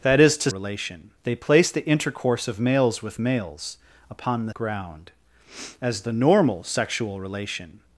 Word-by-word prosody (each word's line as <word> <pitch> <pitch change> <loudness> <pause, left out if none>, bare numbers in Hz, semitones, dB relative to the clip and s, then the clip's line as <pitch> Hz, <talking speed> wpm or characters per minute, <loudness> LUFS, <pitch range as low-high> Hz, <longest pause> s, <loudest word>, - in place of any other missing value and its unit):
That 135 +1 +5
is 155 0 +9
to 140 -2 +1
relation, 100 -2 -8
they 120 -1 -1
place 155 +7 +5
the 155 - -4
intercourse 130 -5 0
of 110 - -6
males 125 -2 +2
with 110 +1 -10
males 115 - -3 0.3
upon 120 -2 -4
the 110 - -8
ground 95 -8 -8 0.7
as 120 -5 -2
the 115 +2 -5
normal 130 - +4
sexual 100 -4 -3
relation. 95 -4 -8
115 Hz, 150 wpm, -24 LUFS, 100-130 Hz, 0.7 s, is